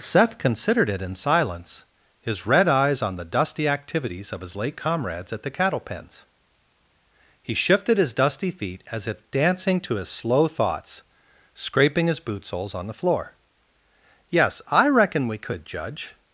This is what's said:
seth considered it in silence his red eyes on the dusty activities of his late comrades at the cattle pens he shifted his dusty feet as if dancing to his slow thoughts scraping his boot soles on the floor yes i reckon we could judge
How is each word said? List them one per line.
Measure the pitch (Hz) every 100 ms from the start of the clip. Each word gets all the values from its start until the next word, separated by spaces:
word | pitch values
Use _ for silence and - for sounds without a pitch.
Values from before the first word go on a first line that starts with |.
seth | - 175 226 -
considered | 131 113 - 240 131
it | 98
in | 92
silence | 92 143 165 127 85 87 - _ _ _ _
his | - 101 101
red | 143 190
eyes | 135 139 139
on | 104
the | 92
dusty | 85 117 151 - 151
activities | 143 - 165 123 90 101
of | 95
his | 90
late | 87 120
comrades | - 156 165 104 85 92
at | 110
the | 139
cattle | - 190 151
pens | - 90 - - _ _ _ _ _ _ _ _ _ _ _ _
he | -
shifted | 110 - 196 - 208
his | 147
dusty | - 139 - 185
feet | - 98 90 -
as | 113 110
if | 104 _
dancing | 135 165 185 - 185
to | -
his | 107 90
slow | - 113 127 156
thoughts | - 104 73 - - _ _ _ _ _
scraping | - - - 147 170 170
his | 160
boot | - 101
soles | - 90 98
on | 92 95
the |
floor | - 175 135 - _ _ _ _ _ _ _ _ _ _
yes | 170 117 - -
i | 151 277
reckon | 254 196 156 120
we | 107
could | - 85
judge | - 82 85 156 - - _